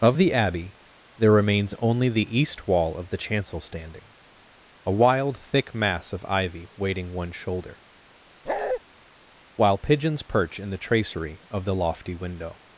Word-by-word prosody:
Of 120 +5 +7
the 180 0 +5
abbey, 95 -5 0 0.4
there 110 -1 +7
remains 100 -1 +4
only 120 +2 +2
the 115 0 +1
east 150 +3 0
wall 85 -4 +2
of 90 0 -10
the - - -4
chancel 105 -3 -3
standing, 80 -1 -14 0.7
a 95 - +1
wild 130 +4 +5
thick 140 -3 -1
mass 100 -5 -1
of 95 - -8
ivy 90 -3 -2
weighting 95 -2 -3
one 90 -1 -6
shoulder, 90 0 -8 1.7
while 100 -1 +5
pigeons 150 +3 +1
perch - - -1
in 100 0 -9
the 95 -1 -7
tracery 85 -9 -1
of 100 -2 -5
the 100 -2 0
lofty 90 0 -3
window. 85 -2 -10
100 Hz, 150 wpm, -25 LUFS, 90-115 Hz, 1.7 s, Of